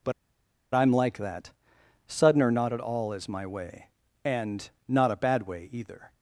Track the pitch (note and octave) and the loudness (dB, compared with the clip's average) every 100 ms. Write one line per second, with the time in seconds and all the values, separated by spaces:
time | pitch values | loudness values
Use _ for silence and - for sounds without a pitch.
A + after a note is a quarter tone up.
0 | - - _ _ _ _ _ B2+ C3 B2+ | -6 -8 _ _ _ _ _ 2 4 4
1 | B2+ - G2+ F2 - _ _ _ _ _ | 0 -4 -10 -10 -16 _ _ _ _ _
2 | _ - D#3 D3 B2 A#2 A#2+ A#2+ A#2 A#2 | _ 4 6 6 4 2 -2 -4 -6 -6
3 | G#2+ G2+ - F#2+ F#2+ G2 F2 - - _ | -6 -8 -8 -10 -8 -10 -10 -14 -20 _
4 | _ _ C#3+ B2 G#2+ G2+ - _ - C3 | _ _ -4 -4 -4 -8 -10 _ -2 2
5 | B2+ G2+ B2+ C3 F#2+ F2 E2+ A#2+ G#2+ - | 2 2 0 0 -2 -12 -12 -12 -12 -16
6 | - _ | -20 _